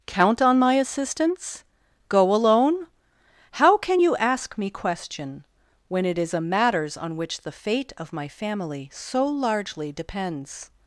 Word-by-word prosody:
"Count 200 +7 +3
on 255 0 +6
my 255 0 +5
assistance? 285 +6 -2 0.5
Go 195 -1 +5
alone? 240 +11 +4 0.6
How 355 +7 +6
can 370 -3 +1
you 350 -1 +4
ask 255 +2 -1
me 200 -2 -4
question, 150 -7 -7 0.4
when 185 0 -2
it 175 -1 -2
is 170 +1 -3
a 170 - -1
matters 170 -4 0
on 165 0 -8
which 165 0 -6
the 155 - -10
fate 235 - -4
of 165 0 -12
my 145 -2 -7
family 160 -8 -7
so 260 +1 -2
largely 215 - -3
depends? 160 - -9
200 Hz, 150 wpm, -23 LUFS, 165-255 Hz, 0.6 s, on